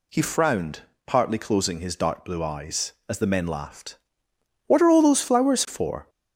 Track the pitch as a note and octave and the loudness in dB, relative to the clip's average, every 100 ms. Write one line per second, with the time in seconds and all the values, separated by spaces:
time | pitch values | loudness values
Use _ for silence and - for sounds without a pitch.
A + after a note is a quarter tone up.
0 | _ - D3+ - D#3+ G#2+ E2 D2+ _ _ | _ -4 -2 0 0 0 -4 -10 _ _
1 | - C3 A2+ A2 - G2+ F#2+ E2+ F2+ F2 | -2 0 0 -4 0 0 0 -6 -8 -2
2 | E2+ - - F2 D#2 D2 D2+ - - _ | -2 -4 -8 -6 -6 -6 -8 -8 -8 _
3 | - G#2+ G2+ F#2+ E2+ D2+ D2+ - - - | -10 -4 0 0 -2 -6 -10 -16 -20 -20
4 | _ _ _ _ _ _ _ D4 E4+ E4 | _ _ _ _ _ _ _ 4 6 6
5 | D4+ C#4 - A#3+ C4+ B3+ - - E2 - | 6 2 2 2 2 0 -4 -4 -4 -4
6 | - _ _ | -12 _ _